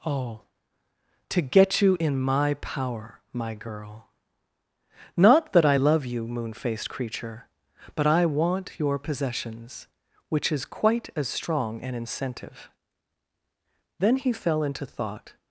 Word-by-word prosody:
Oh! 130 -7 -4 0.9
to 180 - +2
get 190 +8 +5
you 190 -2 +5
in 150 -4 0
my 140 +2 +2
power, 125 -6 -6
my 115 -2 -4
girl! 105 0 -12 1.1
Not 245 - +7
that 170 -4 +6
I 140 -1 +5
love 145 +1 +3
you, 120 -2 -4
moon 115 -2 -5
faced 115 -2 -4
creature, 115 -1 -7 0.5
but 150 - 0
I 170 +3 +5
want 175 +5 -1
your 140 -2 0
possessions, 125 -5 -6 0.4
which 155 +1 0
is 145 -2 -2
quite 225 +2 0
as 140 -5 -1
strong 125 -9 -3
an 130 0 -6
incentive." 120 +2 -7 1.3
Then 220 +8 +4
he 265 -2 0
fell 165 -8 -1
into 140 -1 -4
thought. 110 -5 -8
140 Hz, 130 wpm, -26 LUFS, 115-160 Hz, 1.3 s, Not